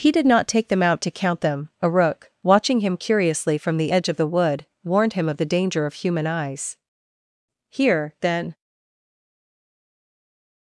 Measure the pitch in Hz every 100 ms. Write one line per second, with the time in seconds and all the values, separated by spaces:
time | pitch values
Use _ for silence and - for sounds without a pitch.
0 | 302 320 269 233 - 226 220 190 175 156
1 | 175 - 185 170 160 143 151 _ 175 180
2 | 165 - - _ 180 202 - 247 202 180
3 | - 214 175 156 - 151 - 160 156 185
4 | 175 160 156 175 170 143 - _ 170 190
5 | 220 190 160 147 147 175 185 165 147 -
6 | 185 170 156 165 143 135 - - _ _
7 | _ _ _ _ _ _ _ - 269 165
8 | 151 _ 175 170 170 - _ _ _ _
9 | _ _ _ _ _ _ _ _ _ _
10 | _ _ _ _ _ _ _